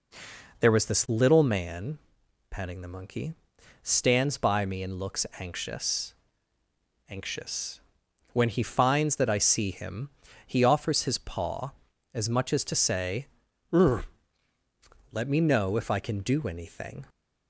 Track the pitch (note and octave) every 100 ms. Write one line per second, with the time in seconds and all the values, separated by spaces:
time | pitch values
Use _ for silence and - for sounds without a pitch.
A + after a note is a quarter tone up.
0 | _ - - - - - A#2 A2 - G#2
1 | - A2 B2+ D#3+ C#3+ G2 F2 E2+ A2 D#3
2 | _ _ _ _ _ - F2+ F2+ F2+ F#2
3 | G2 A2 C#3+ - _ _ - - - -
4 | B2+ B2 C#3 - A2 G#2 G2 F#2+ F#2+ F#2
5 | F#2+ - - - F2+ - - A#2 - -
6 | - _ _ _ _ _ _ _ _ _
7 | _ G2 - - - - - - _ _
8 | _ _ _ B2 A#2 G2+ A2+ - B2+ D3
9 | D3+ - A#2 G#2 - - G2 - F#2 F#2+
10 | C#3 _ - - - C3 A#2+ D3 - D3
11 | - A#2 - - E2+ - C#3 - _ _
12 | _ B2 A2 A#2+ - D3 - D3 - F#2+
13 | F2+ G#2 - _ _ _ _ E3+ F3 A2
14 | - _ _ _ _ _ _ _ - -
15 | _ G#2+ B2 D3 D#3+ B2+ F#2+ A2 - G2+
16 | - G2+ G2 C#3+ A#2+ E2+ E2+ - - -
17 | - _ _ _